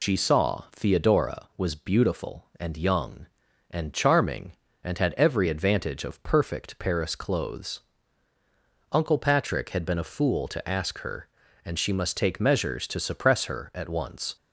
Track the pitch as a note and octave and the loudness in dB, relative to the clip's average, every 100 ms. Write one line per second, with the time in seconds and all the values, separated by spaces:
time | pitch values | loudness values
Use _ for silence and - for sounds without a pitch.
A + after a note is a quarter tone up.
0 | - F#2+ - C#3+ C2+ G1+ - - G#2 F#2 | 0 0 4 4 4 -2 -10 -4 2 4
1 | A2 G2 B1+ - - - F2+ D2+ - G2+ | 6 4 2 -6 -14 -4 -4 -4 0 4
2 | G#2+ - - - _ _ E2+ D#2 F2+ F2+ | 4 0 -8 -12 _ _ -6 -2 2 0
3 | A#1+ A1 - _ _ _ _ E2+ D#2 - | -2 -12 -20 _ _ _ _ -6 -6 0
4 | C3+ E3 F#2 A1 - - _ _ F2+ F2+ | 4 4 2 -4 -10 -18 _ _ -6 0
5 | F2+ - D#3 B2 F2+ D2+ F#2+ G2+ D#2+ C2+ | 0 4 4 4 2 2 2 2 0 -4
6 | B1+ - - D#3 - C#2+ - - F#2+ E2+ | -8 -8 2 2 2 -6 -10 -6 -2 -2
7 | D#2+ - - F2 A#1+ A1 - - _ _ | -2 -6 -2 -2 -2 -6 -10 -12 _ _
8 | _ _ _ _ _ _ _ _ _ D3 | _ _ _ _ _ _ _ _ _ 0
9 | D#3 D3 C#3+ C#3+ - D2 - F#2+ E2+ E2+ | 2 0 2 2 0 -4 -2 -4 -2 -2
10 | E2 - D3 D#2+ C2+ - - F#2+ - - | -4 -2 0 0 -2 -6 -4 -4 -4 -8
11 | - G1+ - _ _ _ F2+ E2+ - F#2+ | -10 -10 -14 _ _ _ -8 -4 -2 0
12 | F2+ - G2+ - A#2 C#3 D#2+ B1 - - | -2 0 0 2 2 2 0 -6 -6 -6
13 | - F#2 C3 B2+ - C2 - F2+ E2+ E2 | -6 2 4 4 0 -8 -8 -10 -4 -4
14 | C2+ - - - _ | -4 -8 -12 -12 _